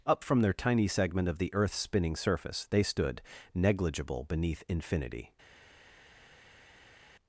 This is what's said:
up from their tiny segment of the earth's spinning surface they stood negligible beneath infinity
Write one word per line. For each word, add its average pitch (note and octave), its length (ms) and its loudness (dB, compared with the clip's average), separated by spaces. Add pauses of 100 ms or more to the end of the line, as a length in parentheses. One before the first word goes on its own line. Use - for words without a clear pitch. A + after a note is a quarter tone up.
up - 220 2
from B2+ 200 4
their G2+ 100 4
tiny A#2 340 2
segment F#2 420 0
of E2 120 -4
the F#2 120 -2
earth's G2+ 260 0
spinning E2+ 360 0
surface - 560 -4
they G#2 140 4
stood C#2 360 -2 (340)
negligible D#2+ 680 0
beneath D#2+ 440 -2
infinity C#2+ 640 -4 (2000)